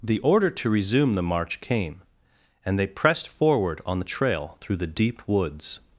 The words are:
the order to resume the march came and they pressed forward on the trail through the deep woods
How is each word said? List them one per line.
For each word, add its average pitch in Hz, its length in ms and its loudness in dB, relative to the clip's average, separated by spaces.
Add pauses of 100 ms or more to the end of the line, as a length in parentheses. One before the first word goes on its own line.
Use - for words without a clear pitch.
the 110 160 0
order 185 300 4
to 139 200 -4
resume 107 440 2
the 92 80 0
march 85 400 -2
came 92 400 -4 (640)
and 98 140 0
they 98 80 2
pressed - 400 0
forward 107 580 0
on 90 140 -2
the 90 60 -2
trail 82 560 -2
through 98 180 -4
the 87 80 -2
deep 110 420 -2
woods 85 520 -2 (180)